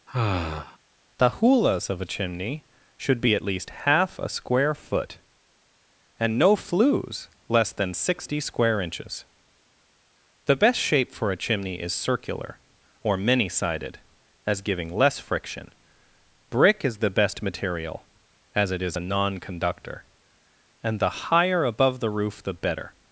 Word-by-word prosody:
The 125 -1 +6
hulas 235 - +3
of 95 -1 -4
a - - -3
chimney 95 - -5 0.3
should 130 -4 0
be 115 -4 +5
at - - +1
least 95 -2 -4
half 160 +6 +2
a - - -5
square 135 +4 +1
foot, - - -5 1.0
and 115 0 0
no 205 +3 +7
flues 220 +9 0 0.2
less 115 -3 +3
than 95 -3 -2
sixty 150 - -1
square 115 -6 +1
inches. 85 -3 -7 1.2
The 140 - +5
best 235 - +5
shape 135 -5 +2
for 105 -3 -2
a - - -3
chimney 95 -3 -2
is 85 0 -3
circular, - - -3 0.4
or 100 -2 +1
many 115 +2 +3
sided, - - -3 0.5
as 105 -2 0
giving 90 -4 -3
less - - +4
friction, - - -6 0.8
(brick 210 -2 +5
is 120 -6 -1
the 105 -2 +1
best 100 +2 +1
material, 90 -4 -5 0.5
as 105 -2 +2
it 95 0 -3
is 90 -1 -3
a 90 - -3
non 100 +2 -1
conductor,) 90 -1 -6 0.8
and 110 -2 -2
the - - -1
higher 175 +1 +4
above 130 +2 +2
the 115 - -1
roof 105 0 -4
the 95 - -4
better. 85 - -4
105 Hz, 145 wpm, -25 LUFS, 95-135 Hz, 1.2 s, no